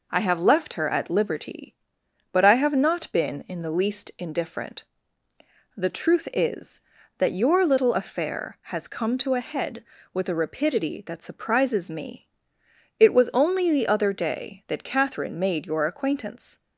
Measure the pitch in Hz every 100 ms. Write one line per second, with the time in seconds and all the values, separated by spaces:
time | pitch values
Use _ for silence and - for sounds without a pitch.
0 | _ 180 196 170 180 311 - - 151 139
1 | - 180 208 156 - - - _ _ _
2 | _ _ _ 180 196 247 285 277 302 339
3 | - 175 151 143 - 180 165 165 202 202
4 | - - 170 160 165 - 123 - _ _
5 | _ _ _ _ _ _ _ - 180 180
6 | - 330 - - 165 - - - _ _
7 | _ _ - 185 254 359 349 262 247 202
8 | - - 160 - - - - 170 - -
9 | 226 254 269 254 - 294 175 226 _ -
10 | - 185 185 165 156 - 302 262 156 -
11 | - 170 - - - 233 269 220 170 156
12 | 151 - _ _ _ _ _ _ _ _
13 | 220 247 247 254 311 370 359 294 - 208
14 | 202 196 160 - - - - 151 - 269
15 | 269 - 143 156 190 165 175 156 156 -
16 | 269 285 - - - - _